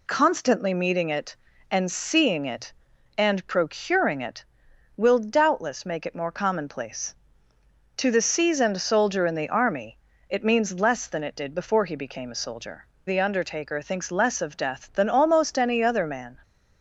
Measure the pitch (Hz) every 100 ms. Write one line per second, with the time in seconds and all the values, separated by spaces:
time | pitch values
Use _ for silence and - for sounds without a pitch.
0 | - - 302 330 - 214 196 180 180 180
1 | 165 147 - - _ _ _ 190 185 -
2 | - 320 285 160 139 117 - - _ _
3 | _ - 208 196 - 185 156 - - 370
4 | 269 139 120 - - _ _ - _ -
5 | 233 247 214 302 311 277 156 131 180 170
6 | - 170 170 - 196 180 143 - 113 -
7 | - - _ _ _ _ _ _ _ -
8 | 262 226 208 - 339 294 226 185 - 220
9 | 208 190 175 160 151 208 240 147 110 _
10 | _ _ _ 202 214 226 202 180 214 240
11 | - 156 143 - 143 156 - 220 180 147
12 | 139 131 123 117 127 117 - 80 - _
13 | - 185 196 196 165 156 147 147 147 185
14 | - 180 240 - 160 - 139 131 - -
15 | 208 233 311 320 302 - 240 240 226 233
16 | 160 131 123 127 _ _ _ _